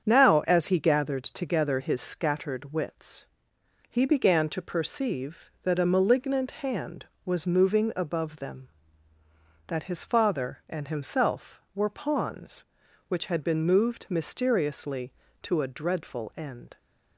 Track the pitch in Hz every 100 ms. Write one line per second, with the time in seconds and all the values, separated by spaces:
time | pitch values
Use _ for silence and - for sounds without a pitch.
0 | - 254 262 156 - 170 - 180 160 147
1 | 147 135 - - 147 165 143 135 143 127
2 | - - 156 147 156 127 139 156 127 _
3 | - - - _ _ _ _ _ _ 240
4 | 269 285 196 170 156 - - 170 156 -
5 | 269 139 135 - - _ 185 180 180 185
6 | 196 254 262 269 262 - 269 214 120 -
7 | - _ - 180 180 180 190 214 220 -
8 | 156 165 160 156 139 131 131 _ _ _
9 | _ _ _ _ _ _ - 165 - 175
10 | - 233 220 156 127 139 - 160 143 156
11 | 139 262 190 - - - _ 196 208 -
12 | 294 285 131 82 - - _ _ _ _
13 | _ 175 - 170 170 160 160 185 233 233
14 | - 170 156 - 254 220 147 143 147 135
15 | 127 _ _ _ - 165 135 131 160 180
16 | - 123 113 - 147 120 120 - _ _
17 | _